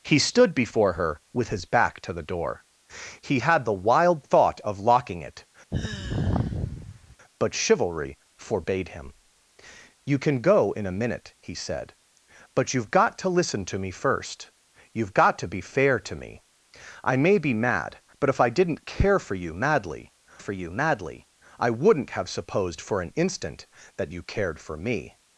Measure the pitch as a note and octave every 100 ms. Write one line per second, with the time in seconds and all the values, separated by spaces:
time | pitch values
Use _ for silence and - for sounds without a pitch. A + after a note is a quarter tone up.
0 | - D3 - A#3+ B3 C#3+ A#2 A2+ G2+ E2+
1 | E2 D2+ _ B2 A2+ G2+ - A#2+ F#2 -
2 | - E2+ D#2 F2+ D2 - _ _ _ -
3 | - - - C3+ C3+ E3 A2+ G2 G2 C#3
4 | F3 E3 _ E3+ F#2+ - G#2+ G2 G#2 B2
5 | - F2 C2 - - _ - - - -
6 | - - - - - - - - - -
7 | - - - _ A#2+ - - G#3+ F#2+ E2
8 | C#2 - _ _ - G#2 E2 F#2+ F2+ -
9 | C2+ - _ _ _ _ - - - _
10 | - C#3 C3+ B2+ A#2+ G3+ G#2 - G2 F#2
11 | A#2 D#2+ - _ - E2 - C#2+ A1+ _
12 | _ _ _ - - - B2+ C3 A2 F#3
13 | A3 - F#3+ F3 E3+ A2 F#2 G2+ F#2+ F2+
14 | C#3 G#2+ - - - _ _ _ _ A2+
15 | G#2 - F#3 - F2 F#2 - - C#3 A#2
16 | - D#2 A#1 G#1+ _ _ _ - - -
17 | - C3 D#3+ G3+ D3 A2 A#2+ G2 A1 -
18 | _ _ C3+ - B2 A#2 F3+ C#3+ - -
19 | G3 F#3+ - F#2+ F2 E2+ C3+ D3 F#2+ A#1+
20 | - _ _ - - G2 E2+ G2 D#3 C3
21 | E2+ A#1+ _ _ - - B2 A2+ F#3 F3
22 | G#2 - F2+ - - A#2 F#2 D#2+ - G2+
23 | E2+ - F3+ - E2 A#1+ - - - -
24 | F2 F2 - - F#2+ D2+ - D#2 G2+ G#2+
25 | A#1+ _ _